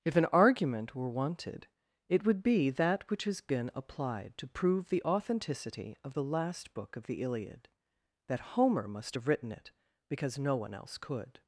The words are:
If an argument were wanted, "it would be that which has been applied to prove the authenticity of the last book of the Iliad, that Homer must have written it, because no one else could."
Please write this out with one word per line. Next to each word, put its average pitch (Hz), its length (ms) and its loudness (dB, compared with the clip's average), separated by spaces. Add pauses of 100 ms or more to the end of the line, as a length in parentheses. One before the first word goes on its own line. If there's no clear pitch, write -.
If 165 120 0
an 165 100 8
argument 160 680 4
were 127 140 -2
wanted, 135 580 -4 (420)
"it 185 160 4
would 208 160 4
be 190 300 4
that 170 380 0
which - 160 -2
has 202 140 -2
been 123 360 -2
applied 117 640 -6
to 139 80 -10
prove 185 420 0
the 185 140 0
authenticity 156 1000 -2
of 135 120 -10
the 147 100 0
last 165 500 -4
book - 220 -8
of 117 100 -10
the 98 160 -4
Iliad, 117 460 -6 (600)
that - 280 -6
Homer 226 320 4
must 104 300 -10
have 123 120 -4
written 139 240 0
it, - 220 -10 (380)
because 139 300 -4
no 139 180 0
one 104 180 -6
else - 240 -12
could." 123 500 -8